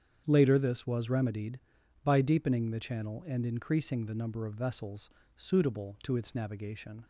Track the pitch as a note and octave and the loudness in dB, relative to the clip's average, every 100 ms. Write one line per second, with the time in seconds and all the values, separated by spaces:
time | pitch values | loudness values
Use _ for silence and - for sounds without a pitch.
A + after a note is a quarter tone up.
0 | _ _ - D3 C3 C#3 C3+ B2 - A#2+ | _ _ 4 8 8 6 4 -2 -2 -2
1 | A#2 C3 B2+ G#2+ G#2+ B2+ _ _ _ _ | 0 0 0 -2 -6 -10 _ _ _ _
2 | D3 C#3 C3+ D#3+ C#3+ A#2+ A2+ A2+ - A#2 | 2 4 4 2 2 0 0 -4 -4 -6
3 | G#2+ A2 F3+ B2+ A#2+ A#2 - D#3 - B2+ | -4 -8 -6 -4 -2 -4 0 -2 0 -4
4 | A2 A2 A2+ A2 A2 G#2+ B2+ - G#2 G#2 | -4 -4 -4 -4 -6 -4 -4 -4 -10 -12
5 | - _ _ _ - F#3 C#3+ G#2+ G2 G2 | -16 _ _ _ 0 2 2 -2 -8 -10
6 | - A#2+ A2+ B2 G#2+ G#2 G#2 G#2+ - G#2+ | -4 -4 -2 -6 -6 -8 -10 -10 -12 -14